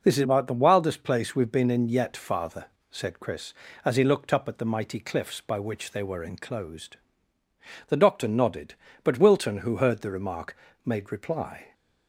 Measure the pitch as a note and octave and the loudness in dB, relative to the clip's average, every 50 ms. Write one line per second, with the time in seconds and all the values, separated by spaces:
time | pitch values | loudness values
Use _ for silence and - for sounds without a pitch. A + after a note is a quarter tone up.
0 | _ G3+ A#2+ C3+ C#3 B2+ C3+ C#3 C3 - B2 A#2+ C3+ D#3+ F#3 F#3 D#3+ D#3+ - - | _ 4 4 4 2 4 4 2 2 0 0 4 6 6 6 6 4 0 -4 -4
1 | _ - C3+ A#2+ G#2+ - - C3+ B2 A2+ - C3+ B2+ B2 A#2+ A#2+ A#2+ A2+ A#2+ B2+ | _ -2 0 0 0 -2 0 0 0 2 2 2 2 2 2 2 0 2 2 0
2 | A#2+ - - - - - G2+ F2 E2+ E2 - - - _ _ _ _ _ - - | 0 -2 -6 -14 -6 -4 -4 -4 -4 -6 -10 -14 -18 _ _ _ _ _ -10 -8
3 | - F#2 - - - - F2 - - - - - - - - - - C#3+ A#2 C3 | -8 -8 -8 -8 -8 -8 -8 -8 -10 -16 -18 -20 -20 -20 -20 -6 -4 0 2 4
4 | C3 C3+ C#3+ C#3 - - D3+ C3+ - - - - A#2 A2+ A2 A2 G#2+ - - G#2+ | 4 4 2 0 0 0 0 0 0 -6 -8 -6 -4 -4 -2 -4 -4 -6 -8 -10
5 | - - - C#3+ - - - - _ - A2+ G#2 G2+ A2 G#2+ - - - - G#2 | -8 -4 -4 -4 -4 -4 -12 -14 _ -6 -6 -4 -4 -6 -8 -10 -12 -10 -8 -8
6 | G2+ F#2+ F#2+ F2 E2 F2 F#2 - - - B2+ A2 F#2 D#2 E2 D#2+ - - - _ | -6 -6 -6 -8 -8 -10 -12 -12 -10 -10 -8 -8 -8 -10 -12 -16 -16 -18 -20 _
7 | _ _ _ _ _ _ _ _ _ _ _ _ _ - - - - _ D3+ C#3 | _ _ _ _ _ _ _ _ _ _ _ _ _ -20 -20 -20 -4 _ 4 6
8 | F#3+ G3 - - - A2 G#2+ A#2+ B2+ G#2+ D#2+ D#2 D2 - - _ _ - - _ | 6 4 4 2 -4 -2 2 2 2 0 0 -6 -14 -16 -20 _ _ -20 -20 _
9 | _ D#3 C3+ B2 F3+ G#3+ G3 F#3 - - G#2 F#2+ E2+ A#2 A2+ F#2 C3+ B2+ A2+ G#2 | _ -2 2 6 6 6 6 4 2 -4 -4 -4 -2 -4 0 2 2 2 2 0
10 | - G#2 F#2+ F#2 G2 F#2+ F2 E2+ - - - _ - - _ _ _ A#2+ A#2 G#2 | -6 -8 -6 -6 -6 -6 -6 -8 -10 -12 -16 _ -20 -20 _ _ _ -4 -4 -4
11 | G2+ - A2 G2+ - - E3 D3+ - - - - - - _ _ _ _ _ _ | -4 -8 -10 -10 -6 -6 -6 -6 -6 -8 -10 -18 -20 -20 _ _ _ _ _ _
12 | _ | _